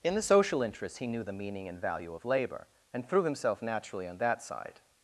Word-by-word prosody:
In 175 - +2
the 220 - +2
social 200 -10 +7
interests, 110 -4 -6
he 130 - -5
knew 115 -1 -3
the 100 -2 -7
meaning 100 -1 -7
and 90 0 -10
value 85 -1 -4
of 80 - -12
labor, 130 0 0 0.3
and 125 0 -5
threw 195 +6 +5
himself 145 -5 0
naturally 110 -5 -4
on 90 +1 -11
that 120 0 +2
side. - - -10
115 Hz, 225 wpm, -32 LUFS, 100-135 Hz, 0.3 s, social